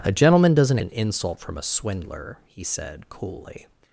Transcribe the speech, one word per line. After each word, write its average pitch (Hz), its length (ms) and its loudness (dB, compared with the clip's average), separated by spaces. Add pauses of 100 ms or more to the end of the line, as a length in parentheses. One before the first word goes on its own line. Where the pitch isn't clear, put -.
"A 101 80 2
gentleman 165 440 6
doesn't 131 260 4
an - 80 -6
insult 104 500 -4
from - 180 -10
a 73 40 -8
swindler," - 840 -6
he - 180 -16
said, 76 460 -8
coolly. - 580 -12 (240)